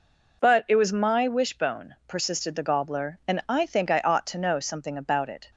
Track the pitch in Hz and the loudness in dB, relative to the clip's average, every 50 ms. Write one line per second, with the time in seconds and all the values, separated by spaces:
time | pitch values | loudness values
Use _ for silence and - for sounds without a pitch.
0 | _ _ _ _ _ _ _ _ - 240 240 226 - - 214 220 214 190 202 208 | _ _ _ _ _ _ _ _ 4 6 6 4 4 4 4 4 4 2 2 0
1 | 208 214 226 240 247 254 233 247 262 - - _ 160 135 117 113 90 - - _ | 2 2 2 2 2 0 0 0 -2 -2 -2 _ -2 -2 -2 -6 -12 -18 -20 _
2 | _ - - 180 - - 175 - - 165 156 160 147 156 147 143 139 147 147 143 | _ -10 -6 -6 -4 -4 -4 -4 -6 -6 -6 -4 0 0 0 0 0 -2 -4 -4
3 | 143 147 170 - _ - 185 170 - - 240 294 339 - - 208 185 170 165 156 | -4 -6 -8 -8 _ -4 -4 -2 -2 -2 0 0 0 0 0 -2 2 2 0 2
4 | - 165 165 - - - - 180 180 180 165 143 - - 160 156 143 151 143 143 | 2 2 2 2 0 -4 -6 -2 -2 0 0 -2 -2 -6 -8 -8 -8 -8 -8 -6
5 | 139 - 147 143 139 135 92 - - - _ | -2 0 0 0 0 -4 -8 -14 -14 -20 _